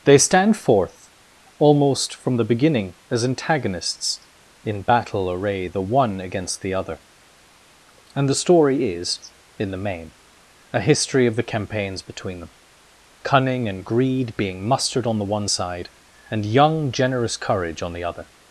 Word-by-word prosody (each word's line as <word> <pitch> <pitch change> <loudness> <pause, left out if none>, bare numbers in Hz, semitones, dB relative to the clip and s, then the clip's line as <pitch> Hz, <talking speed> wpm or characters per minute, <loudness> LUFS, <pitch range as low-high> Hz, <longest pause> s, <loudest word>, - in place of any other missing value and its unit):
They 140 0 +10
stand 185 +10 +5
forth, - - +1 0.5
almost 145 -3 +4
from 130 -2 -2
the 115 - +2
beginning, 115 - +1 0.2
as 120 -2 0
antagonists, 125 - -2 0.4
in 105 -3 -5
battle 100 -3 +1
array 95 0 -3
the 95 +3 -4
one 110 0 +1
against 90 -1 -6
the 95 -1 -4
other; 95 -2 -6 1.1
and 140 0 +1
the 135 - +2
story 145 - +4
is, 85 0 -4 0.3
in 110 -2 -3
the 95 - -7
main, 90 -5 -8 0.6
a - - +1
history 140 -4 +3
of 115 - -1
the 120 - -1
campaigns 100 -3 -5
between 90 -2 -11
them 85 -2 -16 0.7
cunning 130 -4 +2
and 95 -2 -9
greed 125 0 0
being 95 -1 -4
mustered 130 -1 +1
on 115 -2 -1
the 100 - -3
one 105 0 -3
side, 90 -2 -2 0.4
and 110 -2 -3
young, 145 +5 +3
generous 125 -1 0
courage 85 -4 -3
on 90 -2 -7
the 85 0 -8
other. 85 - -8
110 Hz, 150 wpm, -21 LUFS, 95-130 Hz, 1.1 s, They